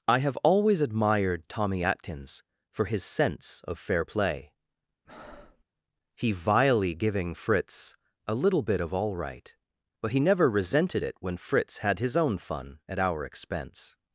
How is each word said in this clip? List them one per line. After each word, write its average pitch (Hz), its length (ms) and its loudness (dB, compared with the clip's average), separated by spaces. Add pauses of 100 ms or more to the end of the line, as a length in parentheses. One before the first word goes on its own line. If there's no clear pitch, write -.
I 117 120 4
have 135 180 0
always 202 440 4
admired 107 640 2
Tommy 98 360 -2
Atkins 78 600 -4 (300)
for 107 140 0
his 95 180 -4
sense - 640 -2
of 87 100 -6
fair 87 280 0
play. 82 480 -2 (1600)
He 117 160 -2
vilely 104 640 2
giving 90 400 -2
Fritz - 600 -2 (320)
"a 107 80 -2
little 170 260 2
bit 98 180 0
of 85 140 -4
all 98 220 -2
right," 67 420 -10 (460)
but 107 80 -2
he 135 80 2
never 175 320 4
resented 104 520 0
it 69 200 -6
when 90 160 -4
Fritz - 400 0
had 98 220 0
his 127 180 -2
own 131 200 0
fun 69 520 -10
at 92 100 -4
our 85 240 0
expense. - 720 -10 (180)